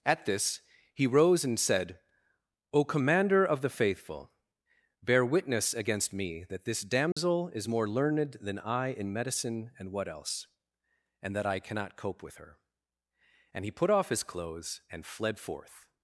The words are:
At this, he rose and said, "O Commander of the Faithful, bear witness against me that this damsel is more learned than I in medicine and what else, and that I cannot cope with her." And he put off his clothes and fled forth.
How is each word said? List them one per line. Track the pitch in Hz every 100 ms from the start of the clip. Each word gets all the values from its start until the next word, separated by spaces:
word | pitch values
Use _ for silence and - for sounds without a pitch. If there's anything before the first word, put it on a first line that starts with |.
At | 135 160
this, | - 101 - - _ _ _
he | - 131
rose | 139 170 175
and | 135 113
said, | - 98 87 87 _ _ _ _ _ _ _
"O | 147
Commander | 143 156 131 175 202 190
of | 185 143
the | 135
Faithful, | - 107 92 - 76 69 _ _ _ _ _ _ _
bear | - 127
witness | 123 170 139 117 -
against | 117 104 104 -
me | 98 95 82
that | 90 95
this | - 110
damsel | 101 127 156 175 175 175 175
is | 113 104
more | 117 104
learned | 113 147 151 147 123
than | 101 101
I | 107 123 131
in | 127 98
medicine | 104 123 - 123 117 113 -
and | 95
what | 98 90
else, | 78 - - - _ _ _ _ _ _ _
and | 98
that | 101
I | 101 95
cannot | - 107 101 -
cope | 101 90
with | 73 -
her." | 80 - _ _ _ _ _ _ _ _ _
And | 95 101
he |
put | - 180
off | 202 185
his | 113
clothes | - 90 85 82 85 - _
and | 82 -
fled | - 110 104
forth. | - 73 - - _ _